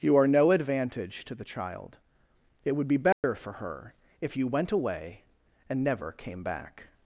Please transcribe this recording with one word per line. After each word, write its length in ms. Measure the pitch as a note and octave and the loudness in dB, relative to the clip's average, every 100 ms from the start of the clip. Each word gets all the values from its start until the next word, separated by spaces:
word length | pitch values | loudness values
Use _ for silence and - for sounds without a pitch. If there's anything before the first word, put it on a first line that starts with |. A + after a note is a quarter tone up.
You 140 | D3+ C#3 | 6 6
are 100 | C#3 | 8
no 220 | C#3+ D#3 | 6 6
advantage 760 | F#3 C#3 C3+ B2+ B2 F#2+ - | 4 2 -2 -2 -4 -10 -10
to 100 | - | -12
the 80 | A#2+ | -12
child. 560 | - - F#2 F2 - - _ _ _ _ _ _ | -10 -8 -8 -8 -14 -20 _ _ _ _ _ _
It 60 | D3 | -2
would 160 | C#3+ C#3 | -2 2
be 100 | C#3+ | 2
better 380 | D3+ F#3+ C3+ | 4 2 -2
for 180 | G#2 G#2 | -4 -10
her 400 | - F#2+ C#2+ A2+ _ _ _ | -10 -10 -10 -14 _ _ _
if 160 | D3 | -6
you 120 | C3+ B2+ | -2 -2
went 240 | C#3 F3+ | -2 0
away 500 | G#3 A#2+ D2+ E2 - _ _ _ _ _ | -2 -2 -4 -10 -16 _ _ _ _ _
and 140 | C3 | -2
never 280 | C#3 B2 D#2+ | 0 -2 -6
came 300 | - - F#2 | -10 -12 -8
back." 460 | F2+ D#2+ D#2 - - _ | -6 -8 -10 -20 -20 _